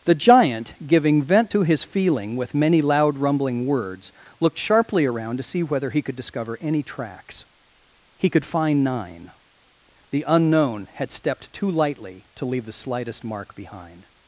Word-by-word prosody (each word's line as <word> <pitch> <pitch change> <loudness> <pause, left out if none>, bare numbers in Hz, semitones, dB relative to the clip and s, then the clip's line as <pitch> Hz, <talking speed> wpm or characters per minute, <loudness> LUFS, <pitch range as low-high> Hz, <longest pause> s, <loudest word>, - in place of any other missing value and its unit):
The 170 - +5
giant, 145 - +5
giving 150 -1 +4
vent 205 +9 +3
to 205 -1 +1
his 160 -3 +2
feeling 140 - -1
with 125 +2 -6
many 155 +2 +4
loud 145 -1 +2
rumbling 135 -3 -1
words, 95 -8 -4 0.3
looked 165 -1 +1
sharply 215 -7 +2
around 115 -1 -4
to - - -6
see 175 +4 -2
whether 140 -4 -3
he 150 -1 0
could 135 - -7
discover 115 -2 -7
any 155 -1 -2
tracks. - - -12 0.7
He 185 - +1
could 160 -4 +1
find 155 -4 +1
nine. 100 -10 -6 0.8
The 145 +2 -2
unknown 155 - +2
had - - -6
stepped - - -4
too 200 -1 -3
lightly 145 - -3
to - - -7
leave 125 -2 -4
the 110 - -12
slightest 120 +1 -5
mark 105 -3 -10
behind. 90 -2 -18
140 Hz, 165 wpm, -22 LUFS, 115-160 Hz, 0.8 s, The